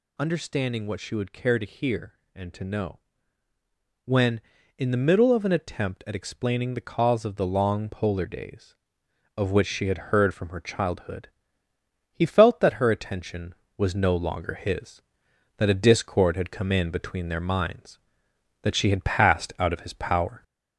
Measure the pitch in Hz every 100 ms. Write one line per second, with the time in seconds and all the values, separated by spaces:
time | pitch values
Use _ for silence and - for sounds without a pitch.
0 | _ - 151 170 - 143 131 117 104 104
1 | - 110 98 - 127 120 104 - 139 98
2 | 92 _ _ - 90 - 95 104 87 -
3 | _ _ _ _ _ _ _ _ _ _
4 | - 127 123 117 _ _ _ _ 127 123
5 | 139 196 254 240 196 170 - - 101 98
6 | - 101 - - 123 123 123 123 - -
7 | 120 117 110 98 92 95 101 104 107 -
8 | 107 98 82 - 50 - - _ _ _
9 | _ _ _ - 98 101 95 - 98 95
10 | - 107 101 - 87 87 - - 95 85
11 | - 82 - _ _ _ _ _ _ _
12 | _ _ 165 - 226 - 175 - 120 104
13 | - 95 - 87 85 - _ - 98 95
14 | 95 87 85 87 85 - 101 92 - -
15 | _ _ _ _ _ _ 101 98 113 113
16 | - - 90 82 90 - 95 95 85 87
17 | - 92 85 82 90 92 82 - - -
18 | _ _ _ _ _ _ 107 - 104 98
19 | - - 101 82 - - 87 85 - -
20 | - 87 87 - _ _ _